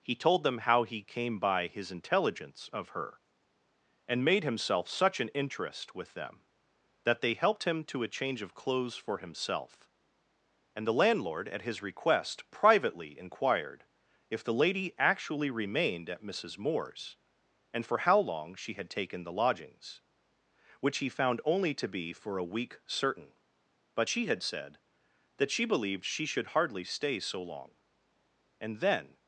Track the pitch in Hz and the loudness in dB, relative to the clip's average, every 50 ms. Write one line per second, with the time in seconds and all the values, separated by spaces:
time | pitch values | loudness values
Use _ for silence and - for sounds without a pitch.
0 | _ - 120 - - 156 180 175 151 143 127 113 110 123 117 120 117 - 117 107 | _ -4 -6 2 4 4 4 6 4 2 0 2 4 6 6 6 6 2 -4 -8
1 | 101 - - 120 120 120 113 98 98 98 95 90 90 87 - 107 98 - 95 85 | -10 -8 -6 -4 -2 -2 0 2 2 4 4 4 0 -2 -4 -8 -8 -8 -8 -10
2 | - - 175 196 170 117 - - 78 71 - - - - - 110 87 - - 90 | -2 2 2 4 4 2 0 -2 -12 -14 -14 -18 -16 -8 -8 -8 -8 -6 -8 -8
3 | 69 52 55 _ _ _ _ _ _ _ _ _ _ _ _ _ _ _ _ _ | -8 -8 -10 _ _ _ _ _ _ _ _ _ _ _ _ _ _ _ _ _
4 | _ - 123 123 127 156 185 208 165 143 117 107 - - 101 90 87 - - - | _ -2 -2 2 4 4 4 4 2 0 -2 -2 0 0 0 0 0 -4 0 2
5 | 185 190 190 - - - - 143 139 135 - - 90 76 - - - - - 90 | 2 2 2 0 -4 -2 -2 -4 -4 -4 -4 -6 -6 -6 -6 -10 -14 -10 -10 -10
6 | 87 - - 87 76 - - _ _ _ _ _ _ _ _ _ _ _ _ _ | -10 -8 -8 -8 -8 -8 -10 _ _ _ _ _ _ _ _ _ _ _ _ _
7 | _ 120 120 - - 120 113 - 160 196 220 - - 180 165 160 151 - - 131 | _ 2 2 4 2 0 2 4 2 2 2 2 0 0 0 0 -4 -4 -2 -2
8 | 117 104 - - 135 135 131 113 104 87 _ - - 135 131 127 127 120 - - | -2 -2 -2 -4 -4 -4 -2 -4 -6 -10 _ -6 -2 0 0 0 0 -2 -6 -8
9 | - - 104 - 92 87 78 - - - 95 76 65 - - _ - _ _ _ | -4 -4 -4 -4 -4 -10 -8 -6 -2 -2 -2 -2 -2 -6 -16 _ -20 _ _ _
10 | _ _ _ _ _ _ _ _ _ _ _ _ _ _ _ 107 110 113 113 135 | _ _ _ _ _ _ _ _ _ _ _ _ _ _ _ -2 0 2 4 6
11 | 180 226 233 180 107 85 78 82 104 107 92 104 98 120 110 - 101 98 - - | 6 6 6 4 0 -2 -4 -4 -6 -6 -6 -6 -4 -4 -6 -4 -6 -8 -8 -2
12 | - 165 147 98 - - - - - _ - - - 214 226 196 139 104 80 85 | 2 2 4 4 2 -4 -10 -10 -14 _ -4 6 8 8 8 8 4 0 -2 -2
13 | 82 73 73 67 92 87 - - 135 131 113 90 76 69 69 73 - _ _ _ | -12 -12 -10 -12 -12 -12 -6 0 4 4 4 4 2 -4 -12 -16 -20 _ _ _
14 | _ _ _ _ _ _ 110 107 - - 113 120 151 180 196 190 190 170 - - | _ _ _ _ _ _ -6 -4 -2 0 4 4 4 4 4 0 -4 -6 -2 2
15 | 135 160 196 - - - 156 147 147 139 120 113 107 101 107 147 175 131 90 85 | 2 2 2 2 -2 -4 -2 0 0 -2 0 -2 -2 0 0 0 0 0 -2 -4
16 | 85 85 90 - 107 101 92 - - 85 80 92 104 143 165 123 73 - - - | -6 -8 -8 -8 -8 -10 -10 -8 -10 -10 -10 -4 -2 -2 0 0 -2 -4 -10 -14
17 | - - - _ _ _ _ _ _ _ _ _ _ _ - 117 117 - 120 117 | -14 -14 -16 _ _ _ _ _ _ _ _ _ _ _ -6 -6 -2 0 0 2
18 | - 175 190 208 190 107 82 78 76 85 92 - - - 98 - 90 87 - 104 | 6 6 6 6 6 2 -2 -4 -6 -8 -12 -10 -10 -10 -8 -8 -8 -6 -4 -6
19 | 98 - - 90 85 85 87 101 117 127 120 - 76 - - _ - - - - | -4 -4 -6 -8 -6 -4 0 2 4 4 2 0 -6 -16 -18 _ -18 -18 -18 -18
20 | _ _ _ _ _ _ _ _ _ _ _ _ _ - - _ - 143 - - | _ _ _ _ _ _ _ _ _ _ _ _ _ -20 -10 _ 0 0 0 0
21 | 143 127 - - 135 127 120 113 - 156 170 196 196 160 139 - - 101 101 95 | -4 -2 0 2 2 2 2 2 2 2 2 4 2 0 0 -2 -4 -4 -2 -4
22 | 85 85 82 - - 107 98 92 90 87 95 117 123 - - - _ - - - | -6 -6 -8 -8 -6 -4 -2 -2 -2 -2 -2 -4 -4 -4 -10 -20 _ -6 -4 0
23 | 139 139 - 87 76 - _ _ _ _ _ _ _ _ _ _ _ _ _ - | 0 0 -2 -4 -12 -20 _ _ _ _ _ _ _ _ _ _ _ _ _ 0
24 | 113 - - 233 240 175 117 92 - - - 78 71 73 73 _ _ _ _ _ | 0 0 0 -2 0 0 0 0 -2 -6 -4 -6 -8 -10 -14 _ _ _ _ _
25 | _ _ _ _ _ _ _ - 139 135 - - 233 226 208 139 107 98 98 92 | _ _ _ _ _ _ _ 0 0 0 2 -2 0 0 0 0 0 0 -2 -4
26 | - - - - 156 147 - 123 113 - - 156 170 147 107 92 90 - - - | -4 -6 -4 -4 -4 -2 -2 -2 -4 2 2 2 2 2 -2 -6 -6 -6 -6 -4
27 | - 143 131 95 - - - 95 90 85 80 71 65 67 _ _ _ _ _ _ | -2 -2 -2 -4 -4 -6 -6 -6 -6 -6 -10 -10 -12 -14 _ _ _ _ _ _
28 | _ _ _ _ _ _ _ _ _ _ _ _ 110 110 110 107 170 196 175 92 | _ _ _ _ _ _ _ _ _ _ _ _ -8 -8 -4 0 2 2 2 0
29 | 69 67 - _ _ | -2 -8 -20 _ _